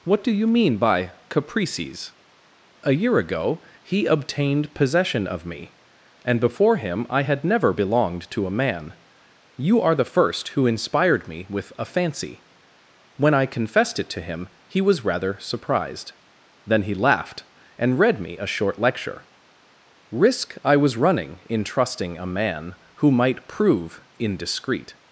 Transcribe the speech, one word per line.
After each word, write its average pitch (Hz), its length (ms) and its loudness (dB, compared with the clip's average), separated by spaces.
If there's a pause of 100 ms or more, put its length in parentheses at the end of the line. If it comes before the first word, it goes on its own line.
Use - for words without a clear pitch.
"What 196 200 0
do 247 80 2
you 214 160 2
mean 226 300 4
by 92 340 2 (180)
caprices? - 840 -4 (680)
A 143 120 2
year 190 260 2
ago 92 420 -2 (220)
he 202 240 -2
obtained 143 680 0
possession 139 540 0
of 87 180 -6
me, - 300 -12 (500)
and 120 140 2
before 196 380 2
him 104 300 -4
I 135 140 0
had 135 220 -2
never 175 280 2
belonged 95 600 0
to 101 160 -2
a 92 100 -4
man; 98 380 -4 (640)
you 196 240 2
are 165 120 2
the 135 160 0
first - 460 0
who 135 100 2
inspired 123 640 0
me 85 220 -12
with 101 280 -6
a 120 60 -6
fancy. 147 600 -6 (760)
When 151 160 4
I 135 240 0
confessed 214 420 0
it - 120 -4
to 90 100 -8
him 85 260 -10 (180)
he - 140 -2
was 190 240 2
rather 95 340 -2
surprised, - 760 -6 (500)
then 107 200 2
he 101 220 -2
laughed, 101 360 0 (340)
and 127 220 0
read 208 220 2
me 87 180 -10
a 101 80 -6
short 98 340 -2
lecture - 460 -2 (840)
risk 190 540 2
I 143 120 6
was 143 200 4
running 113 500 0
in 110 180 0
trusting 95 540 -2
a 90 80 -8
man 90 500 -4 (200)
who 147 140 4
might 123 380 2
prove 101 560 0 (160)
indiscreet. 95 760 -4 (180)